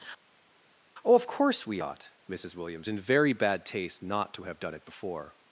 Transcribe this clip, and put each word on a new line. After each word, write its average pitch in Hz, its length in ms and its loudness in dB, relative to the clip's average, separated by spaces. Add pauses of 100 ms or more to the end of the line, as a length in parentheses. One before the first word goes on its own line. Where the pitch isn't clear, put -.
(1040)
"Oh, 233 100 10
of 240 140 6
course - 360 2
we 104 160 -4
ought," 71 300 -6 (180)
Missus 87 300 -8
Williams 85 320 -8
in 104 120 -4
very 135 340 4
bad 101 320 2
taste 92 380 -4
not 101 320 -2
to 90 80 -14
have 87 160 -10
done 80 160 -8
it 76 100 -16
before." 80 500 -10 (160)